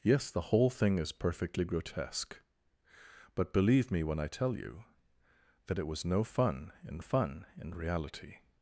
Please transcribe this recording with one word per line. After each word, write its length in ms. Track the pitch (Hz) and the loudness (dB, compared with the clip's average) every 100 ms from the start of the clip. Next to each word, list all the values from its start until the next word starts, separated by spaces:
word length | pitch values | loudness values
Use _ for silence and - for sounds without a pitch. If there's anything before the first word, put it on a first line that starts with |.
Yes, 280 | 101 135 - | 4 4 2
the 180 | - - | -4 2
whole 200 | 107 127 | 4 4
thing 280 | - 104 95 | 4 2 2
is 140 | 80 | -2
perfectly 520 | - 90 85 87 - | -2 -2 -2 -4 -2
grotesque. 800 | 87 82 - - 65 - - - _ _ _ _ _ - - - - | 0 -2 -4 -8 -6 -8 -10 -14 _ _ _ _ _ -20 -20 -20 -8
But 180 | - 90 | -4 2
believe 380 | 98 101 135 120 | 4 6 6 4
me 120 | 90 | 0
when 160 | 78 78 | 0 -2
I 80 | 76 | -4
tell 300 | - 131 113 | -2 -4 -4
you 280 | 52 73 - _ _ _ _ _ _ _ - | -8 -12 -20 _ _ _ _ _ _ _ -6
that 100 | 92 | -4
it 80 | 78 | -2
was 160 | 78 | -4
no 200 | 85 92 | 0 0
fun 500 | 117 - 123 67 76 - | 0 0 0 0 -10 -14
in 160 | - 78 | -12 -10
fun 480 | - 131 82 71 - - | -2 0 0 -4 -14 -12
in 160 | 80 | -10
reality. 680 | 82 82 87 73 - 71 - _ _ | -6 -4 -4 -4 -12 -18 -20 _ _